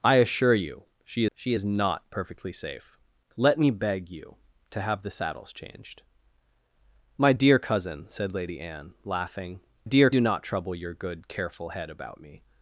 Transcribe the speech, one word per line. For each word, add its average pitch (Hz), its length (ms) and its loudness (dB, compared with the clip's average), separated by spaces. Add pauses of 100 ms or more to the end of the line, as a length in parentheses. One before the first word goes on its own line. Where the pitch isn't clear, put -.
I 127 120 6
assure 123 400 4
you, 78 280 -4 (220)
she 117 200 -2 (100)
she 123 180 -2
is 104 120 -2
not 101 460 0
perfectly 92 420 -8
safe; - 440 -12 (380)
let 139 220 4
me 147 140 4
beg 98 400 -2
you - 240 -14 (340)
to 104 120 -6
have 101 200 -4
the 101 80 -8
saddles - 440 -8
changed." - 500 -18 (1120)
"My 139 160 6
dear 135 260 6
cousin," 90 520 -4
said 98 240 -6
Lady 87 260 -6
Anne, 78 340 -12 (120)
laughing, 90 560 -6 (220)
"dear 135 260 6
do 127 120 4
not 110 220 2
trouble 92 320 -6
your 87 180 -8
good 85 360 -10
careful 85 400 -8
head 80 200 -8
about 71 320 -14
me. 76 220 -20 (180)